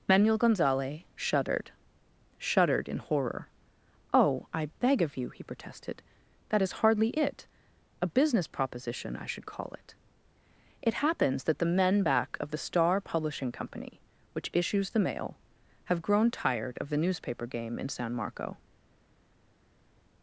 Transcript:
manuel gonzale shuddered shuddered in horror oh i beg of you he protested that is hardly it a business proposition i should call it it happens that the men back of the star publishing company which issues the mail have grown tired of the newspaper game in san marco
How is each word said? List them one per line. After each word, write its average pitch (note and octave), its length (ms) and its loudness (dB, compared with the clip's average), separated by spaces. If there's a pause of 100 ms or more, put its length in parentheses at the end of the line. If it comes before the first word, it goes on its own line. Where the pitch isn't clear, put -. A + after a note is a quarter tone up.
manuel G#3 300 6
gonzale D3+ 640 2 (120)
shuddered - 560 0 (680)
shuddered D3+ 500 2
in D3 80 -4
horror - 540 -2 (600)
oh D#3 400 4
i D#3+ 140 -2 (140)
beg B3 240 2
of D3 120 -2
you B2 140 -4
he - 140 -14
protested - 580 -10 (480)
that G#3 120 2
is - 220 -2
hardly A3 280 4
it - 340 -2 (560)
a F#3 60 0
business B3 400 2
proposition B2 680 -4
i C3 120 -8
should - 180 -10
call - 320 -8
it - 160 -20 (880)
it A3+ 140 0
happens D3 480 0
that D#3 160 0
the E3+ 140 2
men F#3+ 300 4
back C3+ 380 0
of D3+ 120 -6
the D#3 60 -4
star F3 440 0
publishing D3+ 500 -2
company - 500 -10 (300)
which - 220 -6
issues F#3+ 380 0
the A3 100 2
mail - 360 -2 (480)
have E3+ 160 0
grown G#3+ 300 4
tired B2 460 -4
of C#3+ 140 -6
the D3 60 0
newspaper D#3 480 -2
game A#2 320 -6
in - 120 -4
san A#2+ 240 -4
marco - 440 -6 (1700)